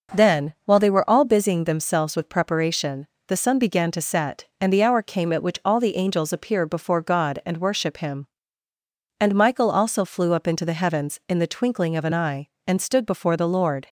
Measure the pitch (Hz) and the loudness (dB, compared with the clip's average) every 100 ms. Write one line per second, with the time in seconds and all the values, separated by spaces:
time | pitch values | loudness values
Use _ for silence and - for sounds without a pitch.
0 | _ 190 214 156 147 - - 202 202 190 | _ 4 4 4 -2 -8 2 4 6 4
1 | - 240 285 214 202 170 165 160 - 165 | 4 4 6 2 2 0 0 -2 0 0
2 | 156 - 156 180 165 160 160 165 147 135 | 0 -4 -2 -2 0 0 0 -2 -4 -8
3 | 147 _ _ 185 247 262 233 180 170 165 | -12 _ _ -2 0 2 2 0 -2 -4
4 | - 175 147 - - _ 190 196 220 240 | -4 -2 -4 -8 -20 _ 0 2 4 2
5 | - 190 170 160 180 - 196 226 233 180 | -2 -4 -2 0 -2 -2 0 0 0 0
6 | 190 180 156 170 - 208 156 165 - 170 | -2 -2 -2 -6 -4 -2 -2 -4 -2 -2
7 | 165 175 156 139 - 165 185 202 160 - | 0 0 0 -4 -8 -4 -4 -2 -6 -6
8 | 156 139 139 _ _ _ _ _ _ _ | -8 -8 -12 _ _ _ _ _ _ _
9 | _ _ 208 202 220 254 226 190 220 - | _ _ 2 4 2 4 0 2 0 -2
10 | 185 - 175 165 170 160 170 160 180 160 | -4 -2 0 0 0 -2 -4 -2 -2 -2
11 | 147 - - 175 165 - 247 240 165 160 | -4 -10 -4 -2 0 0 -2 0 -2 0
12 | 156 170 160 139 147 _ - 190 - 262 | -2 -2 -2 -6 -12 _ -2 -2 2 0
13 | 220 185 180 165 170 185 175 139 - | 0 -2 -2 0 0 0 0 -2 -8